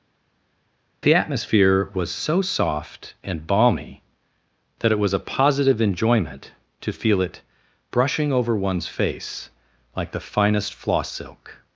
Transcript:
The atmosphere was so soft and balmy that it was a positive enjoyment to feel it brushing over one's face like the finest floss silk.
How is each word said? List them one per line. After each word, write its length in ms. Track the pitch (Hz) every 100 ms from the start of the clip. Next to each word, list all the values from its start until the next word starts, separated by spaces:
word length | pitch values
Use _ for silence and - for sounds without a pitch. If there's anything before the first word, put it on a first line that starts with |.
| _ _ _ _ _ _ _ _ _ _
The 160 | 151 170
atmosphere 680 | - 131 - 107 95 95 92
was 180 | 92 87
so 300 | - - 175
soft 760 | 185 - 85 76 - - - -
and 240 | 104 85 80
balmy 580 | 98 120 80 - - _ _ _ _ _ _ _ _
that 120 | 113
it 80 | 107
was 140 | 101
a 80 | 92
positive 640 | - - 139 139 135 113
enjoyment 720 | 107 90 113 117 76 - - _ _ _
to 140 | -
feel 260 | 101 113 95
it 220 | 90 - _ _ _ _ _
brushing 400 | 120 139 - 147
over 240 | 131 117 110
one's 320 | 95 92 -
face 600 | - 95 71 - - - _ _ _ _ -
like 140 | 87
the 160 | 87 -
finest 440 | - 104 104 101
floss 380 | - - 85 -
silk. 560 | - 69 - - - _